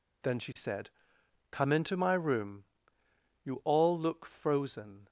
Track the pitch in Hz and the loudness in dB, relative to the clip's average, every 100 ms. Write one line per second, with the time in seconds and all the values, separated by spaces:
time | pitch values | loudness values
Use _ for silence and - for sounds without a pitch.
0 | _ _ 135 123 - - - 101 101 _ | _ _ -2 -2 -4 -6 -4 -6 -8 _
1 | _ _ _ _ _ - 139 151 165 185 | _ _ _ _ _ 0 2 4 2 0
2 | 185 185 156 120 101 101 - _ _ _ | 2 2 2 0 -2 -10 -18 _ _ _
3 | _ _ _ _ 139 127 - 151 170 175 | _ _ _ _ -8 -4 2 4 4 2
4 | 160 - - - 156 143 139 - 107 101 | -2 -4 -14 -4 0 0 0 -10 -14 -16
5 | 101 | -20